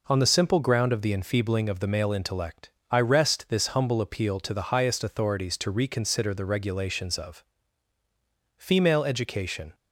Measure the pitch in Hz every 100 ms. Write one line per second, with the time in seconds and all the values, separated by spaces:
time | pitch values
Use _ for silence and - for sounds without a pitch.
0 | - 135 127 - 175 180 127 120 123 117
1 | 107 98 - 123 113 113 107 92 101 104
2 | 104 101 90 92 85 - - _ _ 123
3 | 120 143 147 - - 110 - 131 131 113
4 | 104 - 107 95 - 101 92 127 127 -
5 | 107 - 107 101 92 - - 98 135 -
6 | 107 - 104 98 95 104 101 95 95 -
7 | 92 87 78 - _ _ _ _ _ _
8 | _ _ _ _ _ _ - 185 175 151
9 | 143 123 117 104 92 - 80 _ _